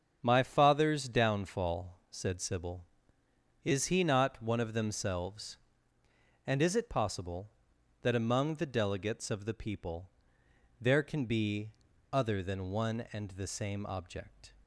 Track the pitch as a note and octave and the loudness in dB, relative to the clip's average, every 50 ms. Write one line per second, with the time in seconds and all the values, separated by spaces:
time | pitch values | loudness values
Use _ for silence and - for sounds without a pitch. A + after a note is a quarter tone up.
0 | _ _ _ _ - A#2+ A#2+ B2+ B2+ - - D#3 C#3+ C#3+ D3 C#3+ D#3 D#3 D#3 C#3+ | _ _ _ _ 4 6 6 6 4 4 4 6 8 8 8 6 4 2 2 0
1 | C3+ B2 A2 B2 A2+ A2 G#2+ G2+ G2 - - G2+ F2+ F2 E2+ F2 F2+ F2+ F2+ _ | -4 0 2 4 4 4 4 0 -2 -4 -2 -2 0 0 0 -2 -6 -10 -16 _
2 | _ _ - - - G2 F2+ F2 - - G2+ F2+ E2 F2 F2+ F2+ F2 _ _ _ | _ _ -14 -6 -4 -4 -4 -4 -4 -6 -6 -4 -4 -8 -8 -10 -14 _ _ _
3 | _ _ _ _ _ _ _ _ _ _ _ _ _ D#3+ D3 C3+ - - F3 F#3 | _ _ _ _ _ _ _ _ _ _ _ _ _ -2 0 0 0 0 2 2
4 | F3+ D#3+ C3+ B2+ C3 C3+ - - A2+ A2+ A#2 A#2 A#2+ A2 G#2+ A2+ A2 G#2+ G#2 - | 4 4 4 4 4 2 -2 -6 -2 -2 0 0 0 -2 -2 -2 -2 -2 -4 -4
5 | - G2+ F#2 F2 F2 F#2+ G#2 G#2+ - - - _ _ _ _ _ _ _ _ _ | -2 -2 -2 -2 -4 -6 -8 -12 -14 -16 -16 _ _ _ _ _ _ _ _ _
6 | _ _ _ _ _ _ _ _ _ - C3+ C3+ D#3 F3+ F#3 A#3 A3+ _ - C3+ | _ _ _ _ _ _ _ _ _ 0 2 2 2 2 2 0 -2 _ -2 0
7 | A2 F#2 - - F2 F2 E2+ F2+ G#2 G#2 _ _ _ _ _ _ _ _ _ _ | 0 0 -2 -6 -6 -6 -8 -8 -8 -12 _ _ _ _ _ _ _ _ _ _
8 | - B2 A#2+ A#2+ A2+ A2+ A#2+ C3 C#3 D#3 D#3+ D3 F3 C#3 A#2+ A#2 G#2 G2+ G2+ F#2+ | 0 0 2 2 2 2 2 2 2 0 -2 -4 -6 -2 0 0 0 2 0 -2
9 | F2+ G#2 A#2 - - - A#2 G2 G2+ A2 G#2+ _ - A2 G2+ - - F2 E2 E2+ | -2 -4 -4 -4 -4 -6 -6 -4 -4 -6 -6 _ -6 -8 -6 -6 -6 -8 -8 -8
10 | F#2 - _ _ _ _ _ _ _ _ _ _ _ _ _ _ A2 B2 C3+ D3+ | -10 -14 _ _ _ _ _ _ _ _ _ _ _ _ _ _ 2 4 4 4
11 | D3 - - D#3 C3 G#2+ A#2 A2+ G#2+ G#2 G#2 G#2 G#2 G#2+ - _ _ _ _ _ | 2 0 -4 -4 -2 0 0 0 2 0 0 -2 -4 -8 -14 _ _ _ _ _
12 | _ _ - C3+ B2+ A2 G#2 F#2+ F2+ F#2 G2 F#2+ F#2+ F#2 F#2+ G#2+ A2+ A2+ A2 A#2 | _ _ 0 0 2 2 0 -2 -2 -2 -4 -4 -4 -4 -2 -2 0 -2 -2 -4
13 | A#2 - - G#2+ G#2 F#2+ F#2+ F#2+ G2 - - - A2 G2+ G2+ G2+ G2+ G2 G2 F#2 | -6 -8 -8 -8 -8 -8 -6 -8 -6 -6 -6 -6 -4 -4 -4 -6 -6 -6 -8 -8
14 | F2 - - - - - - - - - - - _ | -8 -10 -12 -12 -12 -12 -20 -20 -20 -20 -20 -20 _